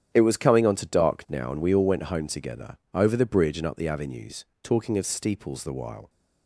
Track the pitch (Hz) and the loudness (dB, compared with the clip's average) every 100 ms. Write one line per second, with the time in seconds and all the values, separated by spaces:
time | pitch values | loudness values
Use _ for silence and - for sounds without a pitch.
0 | _ 117 113 110 143 117 113 98 - 90 | _ 4 4 2 4 4 4 0 0 2
1 | 80 - - 71 62 71 87 98 95 90 | 2 0 -8 -6 -4 -2 2 4 4 0
2 | 76 87 76 73 65 60 55 - _ 90 | -2 -4 -4 -8 -10 -12 -14 -18 _ 2
3 | 107 120 123 101 78 80 80 - 80 73 | 2 2 2 4 2 0 -6 -4 -4 -4
4 | 71 60 55 - - _ - 117 113 104 | -6 -8 -12 -16 -18 _ -2 -2 0 -2
5 | 90 - 110 98 - 65 - 65 58 53 | -2 -4 -4 -4 -8 -10 -8 -8 -10 -12
6 | - _ _ _ | -18 _ _ _